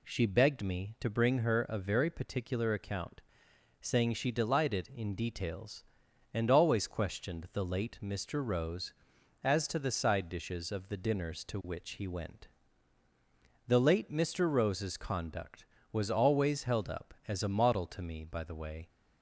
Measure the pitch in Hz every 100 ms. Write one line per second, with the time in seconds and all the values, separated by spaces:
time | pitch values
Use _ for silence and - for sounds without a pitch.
0 | - - 113 98 143 139 98 90 95 -
1 | 120 110 117 127 113 113 - 104 92 107
2 | 160 - - 127 - 120 113 107 - 98
3 | 85 - _ _ _ _ _ _ - 123
4 | 117 113 123 113 113 139 151 98 87 131
5 | 107 95 117 - 87 87 107 - - _
6 | _ _ _ 113 113 139 170 113 - -
7 | 98 - - 85 82 - 90 92 113 -
8 | 101 101 - 147 127 90 82 87 - _
9 | _ _ _ _ 131 156 - 160 135 -
10 | 120 101 87 87 - 87 85 101 92 98
11 | 107 104 82 80 - 101 85 85 - -
12 | 95 87 80 - - _ _ _ _ _
13 | _ _ _ _ _ _ - 123 135 196
14 | 214 151 165 - 175 139 107 92 98 -
15 | - 92 82 85 82 - - _ _ 110
16 | 104 107 131 143 143 143 - 117 92 82
17 | - - - 98 101 101 120 104 85 -
18 | 87 78 80 85 80 80 78 80 80 _
19 | _ _